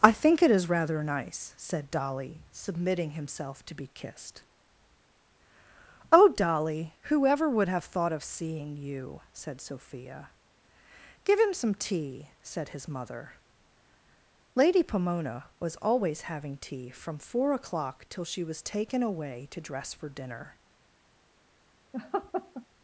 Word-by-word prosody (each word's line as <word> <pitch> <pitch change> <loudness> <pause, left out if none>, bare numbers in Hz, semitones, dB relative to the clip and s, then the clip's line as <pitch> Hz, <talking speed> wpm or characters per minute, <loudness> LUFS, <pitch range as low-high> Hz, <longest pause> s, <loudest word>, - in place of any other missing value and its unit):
"I 215 - +14
think 310 +9 +5
it 335 - +9
is 190 -5 +5
rather 165 -3 +1
nice," 145 -2 -4
said 150 -6 -5
Dolly, 135 +3 -4
submitting 175 -2 -2
himself 145 -3 -8
to 165 - -12
be 140 - -9
kissed. 140 - -13 1.7
"Oh 375 +5 +13
Dolly, 160 - 0
whoever 290 +1 +4
would 215 -8 +3
have 180 -1 0
thought 170 -2 -1
of 155 -4 -4
seeing 155 -2 -6
you?" 140 -2 -9
said - - -10
Sophia. - - -13 0.9
"Give 405 +1 +5
him 440 -3 +6
some 230 - 0
tea," 150 -9 -4
said 160 -4 -7
his 140 -3 -11
mother. 130 -6 -9 1.2
Lady 345 +8 +7
Pomona 175 - -3
was 170 -2 -4
always 205 -9 +1
having 145 -3 -8
tea 130 -3 -10
from 150 +4 -10
four 260 - 0
o'clock 155 - -5
till 175 - -7
she 175 +1 -4
was 160 -1 -7
taken 215 +5 -1
away 145 - -5
to 175 - -9
dress 140 -3 -7
for 150 - -11
dinner. 130 -4 -12
165 Hz, 130 wpm, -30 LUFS, 145-210 Hz, 1.7 s, I